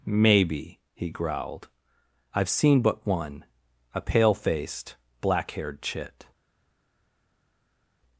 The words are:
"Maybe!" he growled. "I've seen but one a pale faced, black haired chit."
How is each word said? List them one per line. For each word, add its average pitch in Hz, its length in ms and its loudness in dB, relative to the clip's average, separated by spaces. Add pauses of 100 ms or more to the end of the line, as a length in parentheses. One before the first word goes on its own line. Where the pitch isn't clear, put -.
"Maybe!" 104 760 2 (160)
he 85 160 -6
growled. 71 580 -6 (640)
"I've 101 160 -2
seen 143 320 4
but 110 240 0
one 78 400 -4 (480)
a 98 80 -4
pale 113 320 4
faced, - 640 -6 (260)
black 90 300 -2
haired 73 320 -8
chit." - 420 -10 (1900)